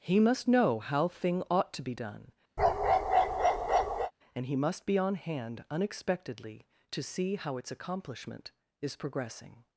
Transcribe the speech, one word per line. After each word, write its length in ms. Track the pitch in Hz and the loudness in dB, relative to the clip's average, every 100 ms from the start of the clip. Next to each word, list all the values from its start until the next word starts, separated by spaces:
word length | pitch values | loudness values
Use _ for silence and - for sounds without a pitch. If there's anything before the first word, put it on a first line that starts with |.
He 160 | - 196 | 4 6
must 280 | 220 254 - | 6 4 4
know 320 | 247 196 113 | 6 6 2
how 280 | 113 143 175 | 0 2 0
thing 360 | - 180 180 - | 0 -2 0 0
ought 220 | 180 - | 0 0
to 100 | - | -6
be 100 | 131 | -8
done, 400 | 117 110 110 107 _ _ - - - - - - - - - - - - - - - - _ _ 123 | -6 -8 -10 -16 _ _ 2 2 2 2 2 4 4 4 2 2 2 2 2 2 -4 -6 _ _ -8
and 100 | 127 | -2
he 100 | 135 | 0
must 300 | 147 190 - | -2 -2 0
be 100 | 196 | 2
on 200 | 190 196 | 2 -2
hand 480 | 165 147 117 113 - | -4 -6 -6 -10 -6
unexpectedly 960 | 156 202 - - 180 - 110 110 110 _ _ _ | -4 -4 -4 -4 -4 -4 -10 -12 -14 _ _ _
to 100 | - | -8
see 320 | 135 - 185 | -6 -4 -2
how 240 | 196 156 127 | -2 -4 -6
its 140 | - | -8
accomplishment 800 | 135 - 190 - 117 - 113 - _ _ _ | -12 -8 -8 -8 -12 -12 -12 -16 _ _ _
is 120 | 143 | -8
progressing. 680 | - 147 139 117 - 104 110 _ | -6 -6 -6 -6 -10 -18 -20 _